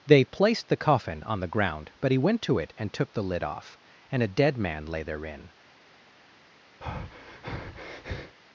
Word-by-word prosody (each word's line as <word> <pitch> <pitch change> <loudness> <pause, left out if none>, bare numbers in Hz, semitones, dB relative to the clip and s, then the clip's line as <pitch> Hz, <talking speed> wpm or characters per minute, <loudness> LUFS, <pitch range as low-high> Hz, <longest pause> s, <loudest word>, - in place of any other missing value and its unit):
They 145 -3 +11
placed 205 - +2
the 150 - +4
coffin 105 - +2
on 110 -3 -3
the 90 - -3
ground, 85 -6 -1
but 135 - +2
he 130 - +5
went 200 - +3
to - - +3
it - - -4
and 105 -3 -6
took 145 - -3
the 115 - -2
lid 90 -2 -3
off, - - -8 0.3
and 130 -3 +2
a - - +2
dead 140 +8 +3
man 80 -8 -3
lay 80 0 -5
therein. 75 -1 -9
110 Hz, 160 wpm, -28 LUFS, -, 0.3 s, They